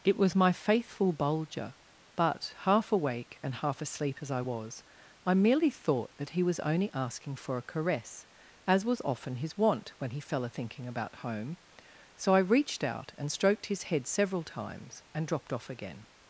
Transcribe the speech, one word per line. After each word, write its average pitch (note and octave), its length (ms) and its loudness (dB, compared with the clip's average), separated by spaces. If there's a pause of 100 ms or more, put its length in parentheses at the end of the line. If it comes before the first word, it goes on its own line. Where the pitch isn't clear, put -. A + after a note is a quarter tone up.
It G3 140 4
was F#3+ 180 4
my F#3 160 8
faithful G#3 600 2
Bulger, D3+ 640 -2 (400)
but, - 460 0
half G#3 300 4
awake C3+ 520 -2
and C3+ 100 -2
half C#3+ 300 -2
asleep C#3+ 380 -4
as C3+ 100 -6
I B2+ 100 0
was, A#2 460 -6 (420)
I F#3 80 4
merely B3 360 6
thought - 480 -2
that D3 120 -6
he F3+ 120 0
was F3 180 2
only E3+ 320 0
asking C3 420 -4
for B2+ 220 -6
a A#2+ 60 -4
caress, D#3 640 -4 (400)
as F#3+ 200 4
was A#3+ 160 0
often B2+ 360 -2
his D3+ 200 -6
wont G3 420 2
when B2 120 -4
he C#3+ 100 -6
fell C3 240 -2
a A#2 40 -4
thinking B2 380 -8
about A#2 300 -6
home, A#2 400 -6 (580)
so - 180 2
I F#3+ 60 8
reached G#3 460 2
out A#2 340 -6
and C#3+ 120 -4
stroked G3 380 2
his - 180 -4
head C#3+ 220 -2
several F#3+ 360 -2
times G2+ 600 -10 (120)
and D#3+ 120 -2
dropped C#3+ 280 -4
off - 160 -8
again. G#2+ 360 -12 (240)